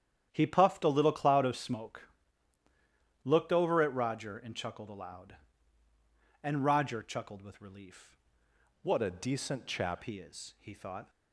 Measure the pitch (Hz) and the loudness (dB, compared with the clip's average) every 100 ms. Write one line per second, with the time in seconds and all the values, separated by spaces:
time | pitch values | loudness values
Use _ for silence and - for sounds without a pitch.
0 | _ _ _ - 151 - 185 - 156 139 | _ _ _ 0 2 6 6 6 2 4
1 | 151 151 143 139 131 117 - 113 113 - | 4 4 4 4 2 -2 -6 -8 -8 -16
2 | - _ _ _ _ _ _ _ _ _ | -20 _ _ _ _ _ _ _ _ _
3 | _ _ 127 160 160 175 170 170 151 127 | _ _ 4 4 6 2 4 4 2 0
4 | 117 113 107 101 117 110 120 - 107 101 | -2 -4 -10 -12 -10 -8 -8 -10 -14 -12
5 | 90 90 95 - _ _ _ _ _ _ | -12 -14 -18 -20 _ _ _ _ _ _
6 | _ _ _ _ 143 147 139 147 135 117 | _ _ _ _ -4 0 4 4 2 -4
7 | - 123 107 101 101 - 101 101 95 - | -6 -8 -8 -14 -14 -18 -18 -18 -18 -20
8 | - _ _ _ _ _ _ _ - 147 | -20 _ _ _ _ _ _ _ -2 0
9 | 101 90 123 135 - 131 - - 90 87 | 0 -2 -4 -4 -4 -8 -6 -4 -2 -4
10 | - 101 78 - - _ - 98 101 95 | -8 -12 -14 -16 -18 _ -18 -14 -12 -12
11 | 117 _ _ | -14 _ _